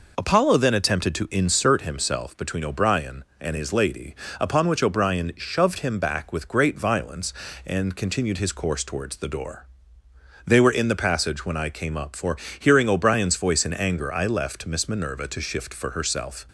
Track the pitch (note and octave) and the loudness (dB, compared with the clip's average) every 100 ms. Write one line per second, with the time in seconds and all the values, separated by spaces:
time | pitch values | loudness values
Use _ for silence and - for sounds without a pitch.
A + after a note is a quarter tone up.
0 | - - - G3+ D4 E3+ B2+ G#2+ - F#2+ | -10 -8 4 4 6 6 4 4 2 2
1 | F2+ D2+ G#2+ F#2+ F2+ - C3 C3+ D#2 C#2 | 0 -2 -2 0 2 2 4 2 0 -4
2 | - C2 A#1+ - E2 E2+ D2 C#2+ G#2+ F#2 | -2 -4 -6 -8 -6 -4 -6 0 2 2
3 | C2+ C2 - _ D#2+ D#2 D2 G#2+ F#2+ A#1+ | -2 -14 -18 _ -6 -6 -2 2 0 -2
4 | C#2+ - - - - D3+ E3+ D#3+ A#2 G#2+ | -14 -14 -14 -4 0 2 2 2 0 2
5 | G2 F2+ E2+ - - - F3+ - C3+ G#2+ | 2 0 -4 -6 -6 2 2 2 -4 -2
6 | E2+ D2+ - E2+ - B2 D3 - G#2 A2 | -2 -4 -6 -8 -2 2 2 0 0 0
7 | A#1 D#2 - - - - - F#2 F#2+ - | -2 -8 -10 -10 -16 -14 -6 -4 -4 -4
8 | G2 C3+ A#2 F#2+ G2 - E2 D2 - C#2 | -4 -2 -2 -2 -4 -2 -4 -4 -4 -8
9 | C#2 - D#2 D2 C2+ - - - - - | -8 -8 -8 -6 -8 -12 -20 -20 -20 -20
10 | - - - - - A#2+ B2 A#2 A#2 A2 | -20 -20 -20 -16 6 8 8 6 0 0
11 | G2+ E2 - D2 - D#2+ D2+ - E2 D#2 | 0 0 -2 -4 -4 -4 -4 -6 -6 -4
12 | C#2 - F2+ F2 - - C#3+ C#3 A#2 F#2+ | -6 -4 -4 -4 -8 0 6 6 6 4
13 | A2 A#2 F#2+ - F#2 E2 D#2+ - F#2+ E2+ | 4 4 2 0 2 2 0 -2 -2 0
14 | C#2+ - G2 G#2+ C#2 - - D#2+ - G#2+ | -2 -2 0 0 -2 -6 -6 -4 -2 -2
15 | D2 C2 C#2+ - D2+ C#2 - - C#2+ E2 | -4 -6 -6 -6 -4 -6 -6 -8 -6 -4
16 | - C#2 B1+ - - | -4 -4 -6 -12 -16